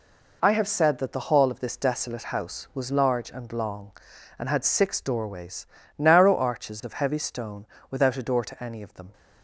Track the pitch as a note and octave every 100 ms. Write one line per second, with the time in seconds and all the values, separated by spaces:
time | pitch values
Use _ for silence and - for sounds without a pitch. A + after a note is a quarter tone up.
0 | _ _ _ _ G3 A3 G3 - D#3 C3+
1 | C3 C3+ - D3 C3+ A#2+ A#2+ - C3 A#2+
2 | - A#2 - A2+ F2+ - - C3+ B2 C#3
3 | C3+ B2 A#2 C3 A#2+ A#2 A2 G2+ G2+ -
4 | - - - - C3 C#3+ - - G3 -
5 | - A#2 G#2+ F#2+ F2 - - - - -
6 | D3+ E3+ G3 - B2+ A#2+ - G#2+ A#2 -
7 | C#3 D3+ - - A2 G2+ G#2 - - C3
8 | C3+ B2+ B2 B2 A2+ - A#2+ A2+ G2+ -
9 | F#2+ _ _ _